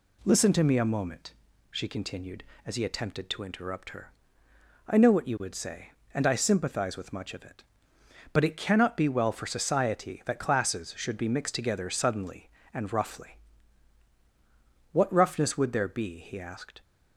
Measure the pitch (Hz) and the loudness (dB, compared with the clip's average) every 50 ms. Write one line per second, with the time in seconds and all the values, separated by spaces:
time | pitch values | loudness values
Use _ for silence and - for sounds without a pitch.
0 | _ _ _ _ - 196 170 - - 202 170 175 160 143 131 123 117 110 110 107 | _ _ _ _ 2 4 4 6 6 4 6 6 4 4 4 4 4 2 0 -2
1 | 98 87 82 - _ - - _ _ _ _ _ _ _ - - 117 101 - 110 | -4 -6 -8 -12 _ -20 -20 _ _ _ _ _ _ _ -8 -8 -6 -6 -6 -6
2 | 98 - - 92 92 92 92 95 - - - - _ - 104 120 110 95 - - | -6 -6 -8 -8 -8 -10 -12 -12 -14 -20 -20 -14 _ -8 -4 -2 -2 -2 -2 -4
3 | 120 98 - - 95 - - - 101 95 90 - 90 90 92 92 - - - - | -6 -6 -6 -10 -8 -8 -8 -8 -8 -10 -10 -10 -8 -8 -8 -8 -10 -16 -16 -16
4 | - - _ _ _ _ _ _ _ _ _ _ _ _ _ _ _ - 214 220 | -18 -18 _ _ _ _ _ _ _ _ _ _ _ _ _ _ _ 2 6 8
5 | 233 240 208 170 - 131 113 107 95 92 - - - 92 85 87 - - _ _ | 8 8 8 4 2 -2 -6 -6 -6 -8 -10 -8 -8 -8 -10 -10 -16 -20 _ _
6 | _ _ - 139 139 139 127 - - - 208 180 - 139 - 110 98 92 - 98 | _ _ -4 0 2 2 2 2 2 2 4 2 2 -2 -4 -4 -4 -4 -6 -10
7 | 90 - - 95 92 - - 92 - 80 - - _ _ _ _ _ _ _ _ | -12 -10 -10 -10 -10 -10 -14 -14 -16 -20 -20 -20 _ _ _ _ _ _ _ _
8 | _ - - - - - _ 156 147 160 160 - - - 208 214 240 - - - | _ -20 -20 -20 -20 0 _ 2 2 2 -2 -6 0 2 6 6 6 4 4 2
9 | 156 147 127 123 113 113 104 - 117 - - 120 - - 147 139 131 113 104 - | 0 2 2 2 2 2 0 -2 -8 -8 -6 -4 -2 0 2 2 2 2 0 -4
10 | - 104 92 - - - 120 - - - 143 131 117 - - 92 85 - - - | -6 -12 -12 -8 -6 -6 -6 -4 0 2 2 2 2 0 -2 -4 -8 -12 -10 -8
11 | - 123 113 104 117 110 117 147 143 - - - 117 120 107 95 90 90 - - | -6 -6 -4 -4 -2 -2 -2 -4 -4 -4 -8 -4 -4 -2 -4 -2 -4 -6 -4 0
12 | - 127 113 107 95 85 85 - - _ _ _ _ - - 131 107 98 117 110 | 0 0 0 -2 -6 -8 -10 -14 -20 _ _ _ _ -12 -8 -8 -6 -2 -2 -2
13 | 104 - - - - - - - - _ _ _ _ _ _ _ _ _ _ _ | -2 -2 -6 -16 -18 -20 -20 -20 -20 _ _ _ _ _ _ _ _ _ _ _
14 | _ _ _ _ _ _ _ _ _ _ _ _ _ _ _ _ _ _ - 151 | _ _ _ _ _ _ _ _ _ _ _ _ _ _ _ _ _ _ 0 0
15 | 190 - 190 175 185 175 - - 151 - - - 135 123 120 113 101 92 - 117 | 2 4 4 4 4 4 4 0 0 0 2 0 0 0 2 0 0 0 -2 -4
16 | 110 92 85 82 - - - 95 90 87 90 - - - - - _ _ _ _ | -6 -4 -6 -12 -14 -12 -10 -10 -10 -10 -12 -14 -16 -18 -20 -20 _ _ _ _
17 | _ _ _ | _ _ _